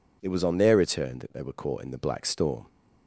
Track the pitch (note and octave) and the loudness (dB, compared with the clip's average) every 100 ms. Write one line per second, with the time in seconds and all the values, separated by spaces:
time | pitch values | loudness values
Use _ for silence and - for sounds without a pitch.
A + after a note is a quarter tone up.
0 | _ _ F#2+ F#2 F2 F2 G#2+ G#2+ E2+ - | _ _ -4 0 0 4 6 6 4 0
1 | C2+ B1+ - C#2 C2+ - D2 A1+ C2 B1+ | -4 -6 -12 -10 -10 -8 -6 -6 -8 -6
2 | C#2 A#1 - - D#2+ A#1 G1+ _ _ _ | -4 -4 -6 -2 -2 -2 -12 _ _ _